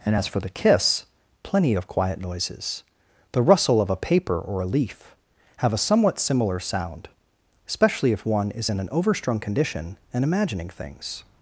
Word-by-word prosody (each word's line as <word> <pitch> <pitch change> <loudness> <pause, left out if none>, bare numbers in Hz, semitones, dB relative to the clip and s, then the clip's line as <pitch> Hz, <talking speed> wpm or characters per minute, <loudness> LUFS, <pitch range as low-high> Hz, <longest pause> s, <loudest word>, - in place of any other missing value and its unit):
And 105 0 +2
as 100 -2 +1
for - - -3
the - - -8
kiss, - - +4 0.4
plenty 175 - +2
of 90 -1 -3
quiet 95 0 -2
noises 90 -1 -5 0.5
the 125 - +2
rustle 130 - +6
of 100 - 0
a 95 - +1
paper 175 - 0
or 100 -2 -5
a 90 - -3
leaf 120 +2 -3 0.4
have 125 -3 +1
a 110 - -1
somewhat 210 - +3
similar 115 -9 +1
sound, 90 -4 -6 0.6
especially 195 - +3
if 105 0 -4
one 105 -2 0
is 110 +1 -3
in 100 -3 -2
an 95 - -5
overstrung 165 - 0
condition 105 - -3 0.2
and 125 +1 0
imagining 155 - -1
things. - - -10
110 Hz, 175 wpm, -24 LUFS, 95-145 Hz, 0.6 s, rustle